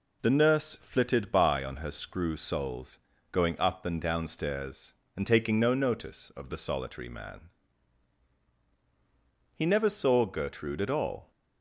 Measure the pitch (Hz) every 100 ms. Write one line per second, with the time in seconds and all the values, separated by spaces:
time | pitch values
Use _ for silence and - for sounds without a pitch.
0 | _ _ 117 143 156 156 - - - 127
1 | 123 123 98 95 82 69 67 67 76 -
2 | - 92 85 78 - 80 67 62 64 -
3 | _ _ _ 92 85 80 92 - 90 82
4 | 82 82 80 - 76 69 67 - - _
5 | _ - 98 117 113 110 117 131 135 110
6 | - - - - 67 80 - 69 64 -
7 | 60 58 52 50 82 _ _ _ _ _
8 | _ _ _ _ _ _ _ _ _ _
9 | _ _ _ _ _ _ 160 208 214 -
10 | 139 123 104 82 71 - 73 71 104 147
11 | 85 - - _ _ _